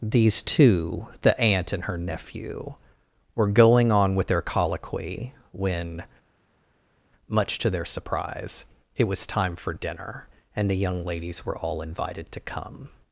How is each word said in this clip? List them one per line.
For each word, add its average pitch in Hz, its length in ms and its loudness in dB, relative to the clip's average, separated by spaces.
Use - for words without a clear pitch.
These 113 400 4
two, 98 680 4
the - 180 2
aunt 98 320 2
and 87 120 -6
her 90 140 -6
nephew, - 760 -8
were 104 140 2
going 117 420 6
on 98 240 4
with 95 120 0
their 87 140 2
colloquy 90 920 -4
when, 87 540 -4
much 107 300 0
to 110 120 2
their 85 140 -4
surprise, - 800 -4
it 120 80 2
was 98 220 2
time 92 300 -2
for - 180 -6
dinner 85 560 -10
and 104 140 0
the 95 60 2
young 90 280 -2
ladies 85 440 -4
were - 100 -4
all 80 240 -4
invited - 500 -8
to - 100 -10
come. - 500 -12